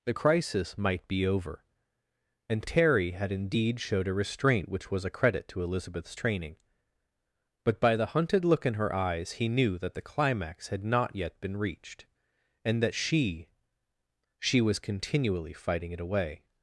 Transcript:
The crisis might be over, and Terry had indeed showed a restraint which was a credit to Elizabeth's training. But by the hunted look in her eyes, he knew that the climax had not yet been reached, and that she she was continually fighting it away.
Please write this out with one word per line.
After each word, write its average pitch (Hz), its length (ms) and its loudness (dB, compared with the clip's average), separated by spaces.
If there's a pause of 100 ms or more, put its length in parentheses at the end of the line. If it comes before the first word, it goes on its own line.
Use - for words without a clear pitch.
The 120 100 0
crisis 151 640 2
might 95 280 0
be 95 200 2
over, 90 360 -2 (880)
and 110 140 0
Terry 131 480 4
had 95 200 -4
indeed 110 480 0
showed 95 280 0
a 95 60 0
restraint 101 540 2
which 92 220 -6
was 95 160 -2
a 92 60 -2
credit - 380 2
to 95 120 -6
Elizabeth's 90 540 -4
training. 90 420 -4 (1080)
But 110 160 2
by 117 160 6
the 110 100 0
hunted 170 380 0
look 170 200 4
in 120 100 0
her 107 200 -2
eyes, 90 380 -2
he 113 160 -2
knew 117 300 2
that 90 160 -6
the - 80 -8
climax 113 680 -4
had 98 160 -4
not 117 320 0
yet 87 240 -6
been 98 160 -6
reached, - 500 -6 (580)
and 113 160 0
that 113 140 2
she 101 540 0 (920)
she 127 200 4
was 107 180 2
continually 98 760 -2
fighting 85 380 -2
it 85 80 -8
away. 87 460 -2 (180)